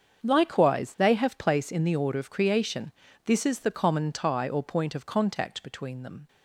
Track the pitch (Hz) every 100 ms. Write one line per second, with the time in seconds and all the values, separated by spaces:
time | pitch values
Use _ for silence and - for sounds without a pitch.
0 | _ _ 226 285 330 - 156 - 127 -
1 | 196 226 254 - - 147 - 170 165 156
2 | 139 135 135 - 196 214 220 123 131 _
3 | _ _ - 220 285 247 220 - 180 156
4 | 151 - 160 127 127 147 135 170 156 143
5 | - 214 214 - - - 131 - 135 127
6 | 127 156 147 _